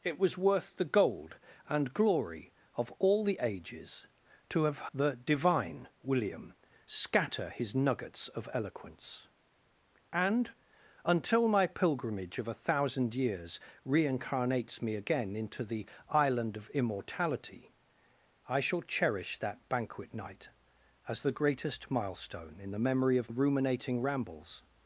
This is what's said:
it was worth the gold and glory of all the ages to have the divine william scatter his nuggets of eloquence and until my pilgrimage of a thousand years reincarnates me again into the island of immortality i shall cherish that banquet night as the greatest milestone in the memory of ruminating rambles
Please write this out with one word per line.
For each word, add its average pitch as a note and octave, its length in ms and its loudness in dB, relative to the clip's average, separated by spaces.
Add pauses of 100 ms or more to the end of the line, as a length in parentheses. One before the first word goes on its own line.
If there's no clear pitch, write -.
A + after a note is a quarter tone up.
it F3+ 140 -2
was F#3 200 2
worth F#3+ 400 2
the F3+ 80 2
gold A#2 520 2 (320)
and D3 240 0
glory C#3 580 2 (240)
of A#2+ 180 -2
all G3+ 300 4
the G3+ 160 2
ages F2 680 -4 (420)
to D#3+ 140 2
have D3+ 320 0
the C#3 200 2
divine C3 720 0 (140)
william G#2 520 -2 (320)
scatter - 640 -2
his A2 240 -4
nuggets C3 540 0
of - 240 -8
eloquence - 760 -8 (840)
and G3+ 400 2 (520)
until A3+ 440 4
my G3 180 6
pilgrimage A#2 720 0
of A2 80 -4
a A2+ 80 -4
thousand C#3 580 0
years G2+ 460 -2 (260)
reincarnates C3 960 0
me A2 140 -2
again G#2 400 -2
into A2 300 -4
the G#2+ 200 -4 (220)
island B2 480 2
of G#2+ 140 -10
immortality A#2+ 1040 -4 (720)
i C3+ 140 0
shall E3+ 220 -2
cherish G#2+ 560 0
that - 280 -6
banquet A2+ 480 -4
night - 360 -10 (580)
as A#2 140 -6
the C#3 120 2
greatest C#3+ 560 0
milestone F#2 680 -4
in G2 100 -8
the G2+ 80 -4
memory C3 380 4
of A#2 160 -2
ruminating C3 720 0
rambles A2+ 640 -4 (240)